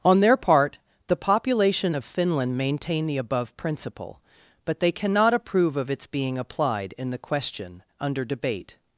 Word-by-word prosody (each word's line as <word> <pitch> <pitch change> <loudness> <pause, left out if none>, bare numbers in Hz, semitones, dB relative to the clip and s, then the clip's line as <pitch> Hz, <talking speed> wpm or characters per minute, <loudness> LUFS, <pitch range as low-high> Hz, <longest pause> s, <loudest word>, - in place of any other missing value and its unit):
On 185 +1 +7
their 220 +6 +8
part 150 - +4 0.3
the 180 - +2
population 200 -3 +2
of 140 -3 -4
Finland 140 -5 -1
maintain 150 +4 -1
the 150 -3 -2
above 120 -2 -3
principle, 155 -3 -8 0.5
but 160 - -3
they 175 -1 +3
cannot 210 +3 +3
approve 175 -10 +1
of 140 0 -3
its 140 - -5
being 130 -3 -3
applied 120 - -3
in 130 0 -6
the 125 - -5
question 105 -11 -5 0.2
under 140 -2 -3
debate. 130 0 -5
145 Hz, 160 wpm, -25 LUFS, 130-180 Hz, 0.5 s, their